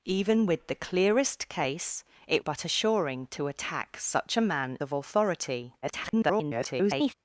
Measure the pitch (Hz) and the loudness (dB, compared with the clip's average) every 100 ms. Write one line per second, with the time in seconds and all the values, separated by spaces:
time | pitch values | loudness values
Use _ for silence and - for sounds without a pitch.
0 | - 190 202 220 208 160 - 143 - 180 | 0 0 4 4 4 0 -2 -6 -2 2
1 | 190 226 269 - - - 139 160 - - | 4 4 2 -4 -6 -2 -2 -2 -6 -8
2 | - - - 156 - 147 175 - 214 220 | -12 -20 0 0 0 -4 -2 0 2 2
3 | 151 127 131 - 143 - - 151 - - | 0 -4 -8 -4 -4 -4 -6 -6 -6 -8
4 | - - - 233 220 147 131 127 139 143 | -2 -2 0 2 2 0 -2 -4 -2 -2
5 | 139 208 214 170 - 123 120 _ 147 - | 0 2 2 0 -4 -4 -6 _ -8 -6
6 | - 226 151 208 147 117 127 131 202 139 | -2 2 4 2 0 -2 -2 0 2 2
7 | 277 - | 0 0